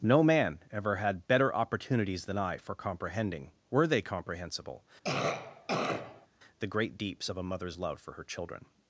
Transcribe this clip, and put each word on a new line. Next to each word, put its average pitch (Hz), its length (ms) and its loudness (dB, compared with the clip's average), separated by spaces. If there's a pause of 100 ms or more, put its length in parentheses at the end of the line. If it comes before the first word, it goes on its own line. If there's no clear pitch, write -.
No 131 200 8
man 143 340 6 (140)
ever 104 240 0
had 95 320 -2
better 127 260 6
opportunities 107 680 0
than 98 140 -4
I 92 180 -2
for - 180 -10
comprehending, 90 760 -4 (180)
were 143 160 4
they 147 140 2
comprehensible, 85 840 -8 (1800)
the 110 80 -4
great 107 320 -2
deeps - 300 -6
of 92 80 -6
a 92 60 -4
mother's 90 360 -6
love 78 200 -4
for 71 140 -14
her - 100 -12
children. - 420 -10 (240)